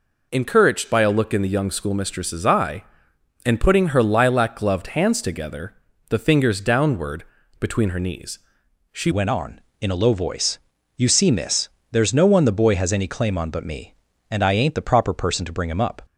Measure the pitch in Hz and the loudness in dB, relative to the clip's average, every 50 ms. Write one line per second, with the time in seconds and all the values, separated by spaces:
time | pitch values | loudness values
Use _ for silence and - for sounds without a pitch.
0 | _ _ _ _ _ _ - 131 123 - - 226 208 147 - - - - 120 113 | _ _ _ _ _ _ -4 -4 -4 2 4 4 4 4 2 0 -4 0 2 2
1 | 110 104 104 110 110 - - 101 98 95 98 98 98 95 - - - 101 98 101 | 2 4 2 0 0 0 -2 -2 -2 0 -2 -2 -2 -4 -6 -6 -4 -4 -4 -4
2 | 98 - - 92 90 - 87 82 87 120 185 208 117 76 73 95 - _ _ _ | -4 -6 -8 -8 -8 -8 -8 -2 0 0 0 0 0 -4 -6 -12 -14 _ _ _
3 | _ _ _ _ _ _ _ _ _ 120 117 110 - 190 190 196 185 165 131 131 | _ _ _ _ _ _ _ _ _ -2 0 2 2 4 4 4 2 2 2 2
4 | 113 104 104 113 123 127 123 127 117 113 - - 104 104 95 92 - - - 151 | 2 4 4 4 4 4 4 2 0 -2 -4 -4 -2 -2 -2 -2 -4 -6 -2 0
5 | 180 220 226 - - 95 82 85 76 76 - 71 82 101 _ _ _ _ _ _ | 0 0 0 -2 -4 -6 -6 -6 -10 -10 -10 -10 -12 -12 _ _ _ _ _ _
6 | _ _ 110 110 - - 160 147 135 120 101 98 101 123 117 127 151 156 127 90 | _ _ -4 0 2 4 4 4 4 2 0 0 0 0 2 2 2 0 0 -2
7 | 76 73 71 80 - _ _ _ _ _ _ _ - - - - 110 95 90 90 | -4 -8 -8 -10 -14 _ _ _ _ _ _ _ -6 -2 0 0 0 0 0 -4
8 | 90 92 80 - - - - - _ _ _ _ _ _ _ _ _ _ _ - | -4 -4 -6 -8 -12 -16 -16 -16 _ _ _ _ _ _ _ _ _ _ _ -4
9 | - 170 - 101 98 101 127 95 73 60 - - _ _ _ _ 107 98 92 87 | -2 0 0 0 0 0 -2 -4 -6 -10 -14 -20 _ _ _ _ -4 -4 0 2
10 | 107 123 113 90 90 78 - - - - - - _ _ _ _ _ _ _ - | 2 2 2 2 -4 -6 -4 -4 -4 -6 -6 -8 _ _ _ _ _ _ _ -2
11 | 123 120 - - 196 185 123 85 65 - - - - - _ _ _ _ - 113 | 0 2 2 2 4 2 2 0 -2 -4 -4 -4 -6 -8 _ _ _ _ 0 0
12 | 113 98 120 139 175 202 202 185 156 117 98 104 113 113 101 87 95 85 104 98 | 0 2 2 4 4 6 6 4 4 2 2 4 2 2 4 2 0 -2 -2 -2
13 | 95 87 - - 120 107 95 87 82 80 78 82 78 80 78 - - - _ _ | -2 -4 -4 -4 -4 -2 -2 -4 -4 -4 -6 -8 -8 -8 -10 -10 -12 -18 _ _
14 | _ _ _ _ _ _ 110 104 98 95 98 107 127 156 - 101 - - 131 120 | _ _ _ _ _ _ -4 0 0 2 2 2 0 0 0 -2 0 4 2 4
15 | - - 90 - - 87 - - 90 90 85 - 87 82 80 92 117 101 - - | 4 2 -4 -2 -2 -2 -2 -2 -6 -6 -6 -6 -4 -4 -2 -2 -2 -4 -4 -10
16 | - _ _ | -20 _ _